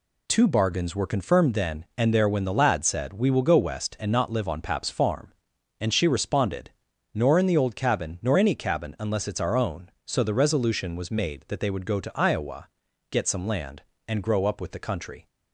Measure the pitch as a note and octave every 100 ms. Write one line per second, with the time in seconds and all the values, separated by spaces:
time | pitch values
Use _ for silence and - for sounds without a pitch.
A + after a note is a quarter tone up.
0 | _ _ - - A#3 A#2+ F#2+ F2+ F2 G2+
1 | G2 G#2+ - F3+ D#3+ G#2+ F2 D#2 - -
2 | A2+ A2 G#2 G#2 F#2+ G2+ C#3+ D#2+ - D#2+
3 | C#2 F#2+ C3 C3 C3 E3 E2+ C2 - -
4 | G#2+ A#2+ - A2+ F#2+ D2+ - C#2+ - -
5 | B2+ D2+ - _ _ _ _ _ A2 -
6 | E3+ A#2+ - C#3+ A#2 B1+ - _ _ _
7 | _ G#2+ B2 E3 F#3+ E3 B2+ - C3 G#2
8 | D#2+ F2 A#2 D3+ G#3+ D3+ G#2 D#2+ D2+ -
9 | G#2+ G#2 G#2 F2+ F2 A#2+ G#2+ D#2+ F2+ _
10 | - - G#2+ G#2 D3 C#3+ A#2 A2 F2+ E2+
11 | F2+ A2 E2+ C#2 - G2 G#2 F#2+ F#2 G2+
12 | - - F3+ E2 C#2+ C2+ - _ _ _
13 | _ A#2+ - F#2+ F#2+ G2 C#2+ C#2+ _ _
14 | - A2 G#2+ G#2 G2 - F2 F2+ - F#2
15 | - C#2 _ _ _